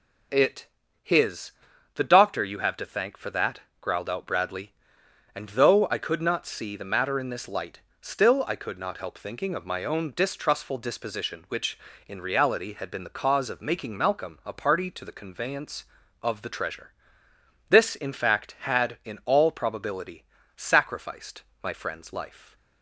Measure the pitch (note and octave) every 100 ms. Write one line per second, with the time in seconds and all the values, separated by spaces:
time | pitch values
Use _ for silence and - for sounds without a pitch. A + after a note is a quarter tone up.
0 | _ _ _ C#3 C3 - - _ _ _
1 | - E3 A#2 F2 - _ _ _ _ -
2 | B2+ F3+ G3+ - G2 G2 G2 - F#2+ G#2
3 | F#2+ - G#2 F#2 G#2+ - _ _ - F2+
4 | F2+ F2+ - F#2 F#2 F#2+ G#2 _ _ _
5 | _ _ _ A2 G#2+ G#2+ D3 G3+ G#3 A#2
6 | - D#3+ E3 F3 - - G#2+ G2+ F#2+ A2
7 | C3+ C#3 B2+ B2 - G2 F2 - _ _
8 | - - G#3+ C4+ B3+ A2 - F#2 F#2 F#2
9 | F#2 - G2+ A#2 G3 B2+ F2 F2+ G#2 D#3+
10 | D#3+ B2 F#3 - - D3 - C3 A#2+ -
11 | A2+ G2+ - E2 F2+ A#2 - - - -
12 | - G2 F2+ G#2 C#3 G2 G2 G2+ F#2 F#2+
13 | F2+ - C3+ C#3 A#2+ F2+ A#2 F3 B2 G2+
14 | D#3+ G3+ F2+ D#2 G2+ - C#3+ E3 F#3 -
15 | F#2 - G2 F2+ A#2+ C#3 D3 - - _
16 | _ _ A#2 G#2+ A2+ - E2+ - - _
17 | _ _ _ _ _ _ _ G#3 A3 -
18 | C#3 C#3 A#2 G#2+ - - - B2+ A#2+ A#2
19 | A2+ G#2+ - C3+ D#3+ - A#2 G#2+ G#2 F#2+
20 | E2+ E2+ _ _ _ - - D#3 - -
21 | - - - - _ _ F#2+ F2 F2 D#2+
22 | - F#2+ D#2 - - _ _ _